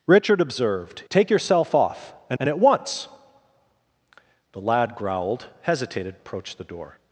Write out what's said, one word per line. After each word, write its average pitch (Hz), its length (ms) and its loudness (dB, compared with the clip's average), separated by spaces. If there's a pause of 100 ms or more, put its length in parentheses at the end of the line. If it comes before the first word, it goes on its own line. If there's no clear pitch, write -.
Richard 196 340 6
observed. 110 680 -4
'Take 190 220 4
yourself 175 440 2
off, - 400 0 (160)
and 123 100 -4
and 135 100 0
at 151 120 -2
once!' - 480 2 (1400)
The 98 80 -14
lad 113 360 0
growled, 95 500 -4 (160)
hesitated, 110 540 -4
approached - 420 -14
the 92 60 -14
door. 85 340 -16 (140)